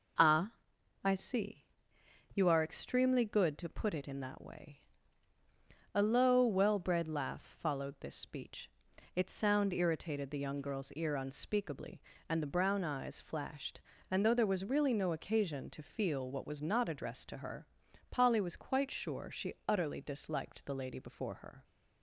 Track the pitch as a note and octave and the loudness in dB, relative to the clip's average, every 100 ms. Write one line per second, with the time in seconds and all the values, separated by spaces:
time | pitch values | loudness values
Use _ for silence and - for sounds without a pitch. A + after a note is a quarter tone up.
0 | _ - D#3+ D#3 G#3 _ _ _ _ _ | _ 4 6 6 2 _ _ _ _ _
1 | G3 F#3+ - A#3+ - - _ _ _ _ | 0 0 0 -2 -4 -10 _ _ _ _
2 | _ - _ - F3+ E3 D#3 - - B3+ | _ -20 _ 2 4 4 2 -4 0 2
3 | B3+ B3+ A3 G#3 F3 D3 E3 - G#3+ D#3+ | 4 4 4 4 2 0 -6 -2 -2 -2
4 | C#3+ C#3 C3 - - G1+ - C#3+ _ _ | -4 -6 -6 -8 -12 -14 -16 -20 _ _
5 | _ _ _ _ _ _ _ - _ G3 | _ _ _ _ _ _ _ -20 _ 0
6 | G#3+ A#3+ B3+ B3 B3 F#3+ G3+ G#3 F3 E3+ | 2 4 6 6 6 4 4 2 2 0
7 | D#3+ D3+ C3 C3+ - - D#3+ C#3 C#3 C#3+ | 0 -2 -4 -6 -14 -4 -2 0 -4 -6
8 | C#3 - - C#3+ - - - _ _ - | -6 -6 -6 -8 -10 -12 -14 _ _ -20
9 | - - F#3 - G#3 G#3 G3+ E3+ F3 D#3+ | -6 -4 -4 0 2 4 2 2 2 0
10 | E3+ C#3+ C#3 C#3+ C#3 C#3+ C#3 C3+ C3+ - | -2 -4 -4 -4 -2 -2 -2 -4 -4 -2
11 | D#3+ C#3+ C3+ C3+ - G#3 G3+ C3 - - | -2 0 -2 -6 -2 -2 -2 -8 -8 -12
12 | - - - E3 D3 F3 F#3+ G3+ E3+ C#3 | -18 -20 -4 -2 0 2 2 2 0 -2
13 | C3+ - - D#3 C#3 D3 - - - - | -4 -6 -4 -4 -4 -8 -10 -12 -20 -20
14 | - F#3+ G#3+ A#3 G#3 F#3+ G3 C#4 C#4+ A3 | -2 2 4 4 2 0 0 0 2 2
15 | F#3+ D#3+ - A3 F#3 C#3+ C3 - D3 - | 0 -2 0 0 0 -2 -6 -10 -10 -2
16 | G3 C#3 B2+ C3+ - D3 D3+ A3 G#3 C#3+ | 0 0 -2 -6 -4 -4 0 0 0 -2
17 | B2 B2 - C3+ C3 - - _ _ - | -4 -6 -8 -6 -6 -8 -12 _ _ -20
18 | - - B3 A3+ F3+ - - C4+ C4+ - | -8 2 4 4 0 -6 -2 -2 0 -4
19 | - B2+ - - - - - G#3 D#3 C#3+ | -4 -4 -6 -6 -6 -4 0 0 0 -4
20 | C3+ C#3 - D3 - - - C3+ C3 C3 | -6 -6 -2 -4 -4 -12 -8 -4 -4 -6
21 | B2+ - B2 G2 - C3+ - _ _ _ | -10 -6 -6 -6 -12 -16 -20 _ _ _